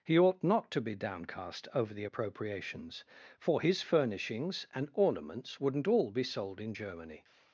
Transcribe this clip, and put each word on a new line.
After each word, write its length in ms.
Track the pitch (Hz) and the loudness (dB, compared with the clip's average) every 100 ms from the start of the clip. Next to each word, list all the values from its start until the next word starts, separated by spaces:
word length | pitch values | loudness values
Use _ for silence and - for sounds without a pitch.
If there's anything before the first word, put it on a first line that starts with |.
He 140 | - 165 | 6 6
ought 240 | 185 185 | 6 6
not 280 | 165 220 - | 2 2 2
to 100 | 151 | -4
be 140 | 113 | -4
downcast 720 | 98 104 92 82 - 90 - - | -4 -4 -4 -8 -8 -10 -10 -4
over 200 | 143 110 | -2 -2
the 120 | 104 | -4
appropriations, 1000 | 104 - 107 - 107 101 - - 82 - - - - - | -6 -4 -4 -4 -6 -6 -8 -10 -12 -14 -18 -20 -20 -4
for 240 | - 147 | 0 4
his 200 | 160 190 | 4 2
furnishings 840 | - 165 127 95 - 113 165 180 - | 4 4 4 0 -4 -4 -4 -6 -8
and 160 | 131 143 | -6 -4
ornaments 680 | - 190 92 73 101 - - | 2 2 2 -6 -10 -12 -2
wouldn't 280 | 139 143 147 | -2 0 2
all 240 | 233 123 | 2 2
be 120 | 110 | -2
sold 360 | 127 - 98 95 | -2 -4 -6 -6
in 160 | 110 | -8
Germany. 520 | 107 101 85 82 76 _ _ _ | -6 -8 -8 -12 -14 _ _ _